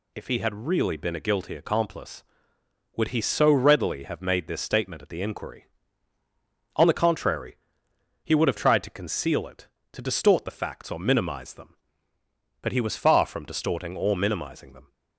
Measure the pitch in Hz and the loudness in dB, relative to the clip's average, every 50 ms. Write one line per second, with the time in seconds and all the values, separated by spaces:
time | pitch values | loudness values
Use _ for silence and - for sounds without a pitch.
0 | _ _ _ 107 - - 131 110 113 110 104 104 117 147 185 170 117 95 82 76 | _ _ _ -14 -4 -4 -2 0 0 -2 -4 -4 -4 -2 0 2 2 0 0 -2
1 | - 87 82 80 71 104 104 95 90 - 87 73 - - 104 113 110 - - - | -2 -4 -4 -2 0 0 0 0 -2 -6 -10 -10 -4 -2 0 0 0 -2 -6 -14
2 | - - - - _ _ _ _ _ _ _ _ _ _ _ _ _ _ _ - | -14 -14 -18 -20 _ _ _ _ _ _ _ _ _ _ _ _ _ _ _ -2
3 | 113 - - 120 107 - - - 151 151 147 135 123 143 147 131 110 90 78 69 | -2 0 -2 -4 -4 -4 0 4 4 6 6 6 6 6 6 6 4 -2 -2 -4
4 | 69 - 90 - 92 92 92 92 80 82 82 78 - - - 110 104 95 85 76 | -8 -10 -10 -4 -2 0 0 0 -2 -4 -8 -8 -4 -2 -2 -2 -2 -4 -10 -14
5 | 71 _ 85 85 95 107 104 - - 67 62 - _ _ _ _ _ _ _ _ | -14 _ -6 -6 -4 -4 -6 -6 -10 -12 -14 -16 _ _ _ _ _ _ _ _
6 | _ _ _ _ _ _ _ _ _ _ _ _ _ _ _ - 165 175 156 - | _ _ _ _ _ _ _ _ _ _ _ _ _ _ _ 4 4 4 4 4
7 | 175 170 165 - - 95 82 71 65 64 - _ _ _ _ _ _ _ _ _ | 2 2 2 2 -2 -2 -2 -2 -6 -14 -18 _ _ _ _ _ _ _ _ _
8 | _ _ _ _ _ - 160 151 160 143 - - - 135 117 107 - - _ - | _ _ _ _ _ 0 2 4 4 2 2 2 4 4 4 4 2 -4 _ -12
9 | 90 85 - - - 165 156 117 85 67 - - - _ _ _ _ _ - - | -10 -8 -6 -4 -2 0 0 0 -2 -6 -14 -18 -20 _ _ _ _ _ -16 -8
10 | 120 131 - - - 208 190 139 - - - - - 80 - _ - - 90 82 | -6 -4 -4 2 4 4 4 4 0 -8 -8 -6 -8 -8 -8 _ -10 -10 -8 -2
11 | 90 113 135 123 95 82 73 67 65 - - - - 78 _ _ _ _ _ _ | 0 2 2 2 2 0 -4 -6 -8 -12 -16 -18 -20 -20 _ _ _ _ _ _
12 | _ _ _ _ _ _ _ _ _ _ _ _ - 110 95 123 110 110 - - | _ _ _ _ _ _ _ _ _ _ _ _ -6 -2 -2 0 -2 -2 -4 2
13 | - 156 156 110 82 - - - - - - - - 101 87 82 87 85 92 87 | 4 6 6 6 4 2 -2 -10 -10 -8 -10 -6 -4 -4 -4 -4 -4 -8 -6 -2
14 | 92 104 101 90 95 104 107 87 76 69 67 - - 71 65 67 69 _ _ _ | 0 0 2 2 2 0 0 -2 -4 -8 -12 -16 -18 -20 -20 -20 -20 _ _ _
15 | _ _ _ | _ _ _